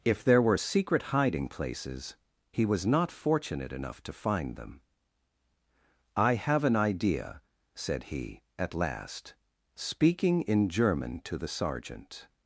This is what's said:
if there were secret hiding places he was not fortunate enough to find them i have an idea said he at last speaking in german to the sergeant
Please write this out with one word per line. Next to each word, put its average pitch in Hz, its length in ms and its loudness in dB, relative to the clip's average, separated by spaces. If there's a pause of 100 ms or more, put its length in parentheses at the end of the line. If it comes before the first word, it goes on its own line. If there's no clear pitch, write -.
if 113 200 2
there 123 180 8
were 110 160 4
secret - 580 0
hiding 95 360 0
places 65 640 -8 (360)
he 117 120 0
was 98 220 0
not 156 260 2
fortunate 78 640 -4
enough 65 300 -8
to - 100 -10
find 80 420 -2
them 55 240 -14 (1400)
i 117 200 4
have 147 280 0
an 120 120 4
idea 101 680 0 (340)
said - 280 -4
he 58 380 -8 (160)
at 90 160 -4
last 69 600 -6 (400)
speaking 175 680 2
in 104 280 4
german 80 520 0
to - 140 -8
the 76 120 -6
sergeant - 800 -8 (180)